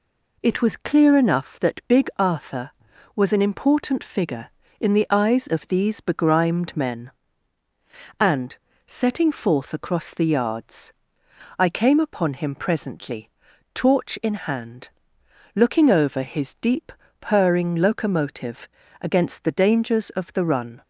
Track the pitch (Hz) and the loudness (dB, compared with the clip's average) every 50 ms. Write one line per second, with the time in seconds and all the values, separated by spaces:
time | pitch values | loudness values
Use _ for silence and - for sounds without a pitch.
0 | _ _ _ _ _ _ _ _ - 247 - - 240 220 - - _ - - 302 | _ _ _ _ _ _ _ _ -2 -2 0 2 -2 -2 -2 -4 _ 0 4 4
1 | 294 294 285 285 262 202 139 131 - - - - - 165 - - _ _ 240 269 | 6 6 6 4 4 4 2 0 -2 -6 -10 -4 -4 -2 -2 -4 _ _ 2 2
2 | - - _ - 196 185 170 135 - - - 127 123 143 _ _ _ _ _ _ | 2 0 _ -2 -2 0 -2 -4 -8 -10 -8 -8 -8 -10 _ _ _ _ _ _
3 | - _ _ - 202 185 214 202 202 202 196 - - 277 294 294 - - 269 - | -20 _ _ -2 0 2 2 0 0 0 -2 0 2 2 2 2 0 -4 -6 -6
4 | - - - 202 175 - 127 113 117 - _ _ _ _ _ _ - 202 202 208 | -6 -6 -4 -4 -4 -4 -6 -12 -12 -16 _ _ _ _ _ _ 0 2 2 2
5 | 214 - 202 202 208 214 240 254 - - 165 160 - _ 185 180 196 214 214 - | 2 2 2 2 4 2 2 0 0 -2 -4 -4 -2 _ -2 0 0 -2 -4 -4
6 | _ - 165 - 170 156 156 160 165 165 170 175 175 - - 156 139 123 120 117 | _ -6 -4 0 2 2 2 2 2 0 0 -2 -4 -4 -4 -4 -4 -4 -4 -8
7 | 120 131 _ _ _ _ _ _ _ _ _ _ _ _ _ _ _ _ _ - | -12 -16 _ _ _ _ _ _ _ _ _ _ _ _ _ _ _ _ _ -20
8 | - - - _ 214 190 156 131 127 127 - _ _ _ _ _ _ _ - - | -20 -20 -4 _ 0 2 2 0 -4 -8 -12 _ _ _ _ _ _ _ -6 -2
9 | - 247 247 - 339 320 294 - - 202 160 139 135 - - 151 - - 180 165 | -2 -2 0 2 0 0 0 0 0 0 0 0 0 -6 -10 -10 -6 -4 -6 -6
10 | - - - - 165 160 156 135 120 113 110 113 - _ - - - - _ _ | -6 -8 -4 -2 0 0 0 0 -2 -4 -6 -8 -10 _ -16 -16 -16 -16 _ _
11 | _ _ _ _ _ _ _ _ - - - - 185 180 - - 220 254 294 302 | _ _ _ _ _ _ _ _ -20 -18 -2 0 0 0 0 2 2 4 4 4
12 | 320 _ - - 170 156 139 - 156 143 139 - - - 170 127 - 135 92 78 | 2 _ -2 -2 -2 -2 -2 -2 -6 -6 -6 -4 -2 -2 -2 -2 -4 -10 -12 -12
13 | - - 123 110 - _ _ _ _ _ _ _ _ _ _ - - 262 269 - | -10 -10 -10 -10 -10 _ _ _ _ _ _ _ _ _ _ 0 2 2 2 2
14 | - - - - - 220 214 196 - - 139 123 117 117 117 127 - - _ _ | 0 -6 -10 -6 -4 -4 -4 -4 -6 -6 -6 -6 -8 -12 -16 -18 -20 -20 _ _
15 | _ _ _ _ _ _ _ _ _ _ _ 196 233 233 - 330 311 269 202 160 | _ _ _ _ _ _ _ _ _ _ _ 2 2 4 4 4 6 6 6 4
16 | 147 139 - 135 131 - - 156 139 - - _ - 233 254 - _ - - _ | 4 2 0 -4 -8 -4 -4 -6 -6 -6 -8 _ -2 -2 -2 -2 _ -14 -20 _
17 | _ _ _ _ - - 214 202 190 180 175 175 175 175 170 165 175 202 226 - | _ _ _ _ -4 0 2 4 4 4 2 0 0 -2 0 0 0 0 0 -2
18 | - 214 185 165 147 139 _ - - 120 117 - - _ _ _ _ _ _ - | -4 -2 -2 -2 -2 -4 _ -10 -10 -10 -10 -12 -20 _ _ _ _ _ _ -10
19 | - 165 - 180 175 - - - _ 165 151 - 190 202 226 226 226 - 233 220 | -6 0 0 0 0 0 -4 -4 _ -4 0 2 2 2 2 2 0 0 -2 -2
20 | 214 - - 190 175 - _ 196 180 165 147 127 117 117 117 123 _ | -2 -4 -8 -8 -10 -6 _ -4 -2 0 -2 -2 -4 -8 -16 -20 _